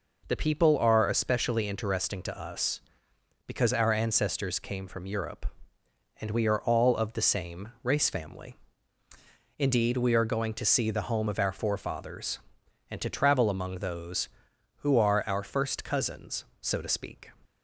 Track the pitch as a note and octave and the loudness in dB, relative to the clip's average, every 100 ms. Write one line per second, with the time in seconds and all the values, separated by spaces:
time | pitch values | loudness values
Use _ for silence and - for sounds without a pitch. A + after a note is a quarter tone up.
0 | _ _ - B2 D#3 D3 D#3+ D3 A2+ A2+ | _ _ -6 -2 -2 4 4 4 4 4
1 | G2 G#2 - B2 - A2+ G#2 G2+ G#2 F#2 | 4 0 0 0 0 0 -2 -4 -2 -2
2 | - F#2+ F2+ - E2 F2 - - _ _ | -2 -4 -6 -8 -10 -4 -4 -4 _ _
3 | _ _ _ _ - - A#2+ A#2 A2+ A2 | _ _ _ _ -12 0 2 4 2 2
4 | A2+ - G2+ - F#2+ - - F#2+ F#2 F#2 | 2 2 0 -2 -4 -6 -6 -8 -6 -8
5 | F#2+ G2+ E2 - - - - _ _ _ | -4 -4 -4 -2 -4 -4 -20 _ _ _
6 | _ _ G#2+ A2+ A2 G#2+ - A#2 B2 A#2+ | _ _ -2 2 2 2 2 4 4 2
7 | A2 - - G2 F2 E2+ G#2 - A#2+ D3 | 0 0 0 -2 -6 -10 -12 -8 -2 0
8 | - F2 D#2+ C2+ - - - _ _ _ | 0 -4 -8 -12 -14 -16 -20 _ _ _
9 | _ - - _ _ - C#3 A#2+ A#2 B2 | _ -20 -20 _ _ -2 2 4 2 2
10 | B2 A#2 A2+ A2+ A2+ G#2+ A2+ - A2 G#2 | 4 4 2 0 -2 -2 0 2 2 0
11 | G2 A2+ G#2+ G#2+ G2 - G#2+ G2+ - D#2 | 0 0 0 0 0 0 -2 -2 -4 -6
12 | E2+ F2 - - - _ _ _ _ G#2 | -8 -10 -8 -10 -14 _ _ _ _ -6
13 | A2 - C#3 C3+ A2 F#2+ F#2 F#2 F#2+ E2+ | -6 2 4 6 4 2 -2 -4 -4 -4
14 | E2+ F2+ - - _ _ _ _ D3 B2+ | -6 -6 -6 -12 _ _ _ _ 2 4
15 | G#2+ G#2 G#2+ G2 G2+ C#3 C3+ - - C#3+ | 6 4 2 -4 -2 -2 -2 -4 -4 -2
16 | - - - - - _ - F#2 D#2+ - | -2 -6 -10 -10 -12 _ -4 -4 -2 -6
17 | - - - - _ _ | -6 -14 -20 -20 _ _